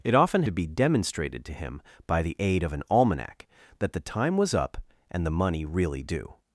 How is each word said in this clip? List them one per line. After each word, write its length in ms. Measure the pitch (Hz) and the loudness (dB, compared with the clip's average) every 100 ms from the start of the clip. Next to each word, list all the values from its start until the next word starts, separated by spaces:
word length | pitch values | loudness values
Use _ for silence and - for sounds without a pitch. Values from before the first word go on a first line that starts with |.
It 120 | 120 | 4
often 280 | 127 175 196 | 4 6 4
to 60 | 135 | 2
be 160 | 87 82 | 0 -2
demonstrated 760 | 80 139 143 87 - 71 60 | 0 2 2 0 -4 -6 -6
to 80 | - | -12
him 280 | 76 69 69 - - - | -10 -10 -12 -18 -20 -2
by 160 | 85 | 0
the 140 | 82 - | 0 -2
aid 240 | 98 92 | 0 2
of 100 | 80 | 0
an 100 | 73 - | -4 2
almanac 560 | 113 123 73 53 - - _ - _ | 4 4 2 -6 -14 -20 _ -20 _
that 140 | 101 | -4
the 80 | - | -4
time 360 | - 107 139 190 | -6 -2 0 0
was 160 | 202 | 2
up 240 | 92 65 - - _ _ | 0 -2 -6 -14 _ _
and 140 | 87 | -2
the 60 | 82 | 0
money 340 | 82 95 80 | 2 0 0
really 380 | 76 87 87 69 | -2 0 0 -2
due. 320 | 67 80 50 - _ | -6 -6 -8 -18 _